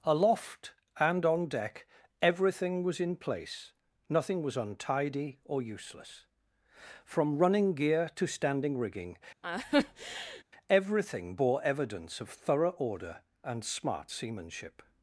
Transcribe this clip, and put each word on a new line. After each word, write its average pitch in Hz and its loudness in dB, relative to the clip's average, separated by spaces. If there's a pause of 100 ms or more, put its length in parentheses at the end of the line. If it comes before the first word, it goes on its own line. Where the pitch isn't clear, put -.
Aloft 175 2 (240)
and 170 4
on 165 4
deck 113 -4 (360)
everything 180 2
was 180 0
in 175 0
place - -6 (380)
nothing 165 2
was 131 -2
untidy 135 -4
or 139 -2
useless. - -12 (800)
From 151 2
running 190 4
gear 156 2
to 180 0
standing 139 0
rigging, 95 -4 (1500)
everything 190 2
bore 127 2
evidence 110 -2
of 110 -10
thorough 160 2
order 98 -6 (220)
and 117 -6
smart 90 -6
seamanship. 90 -10 (220)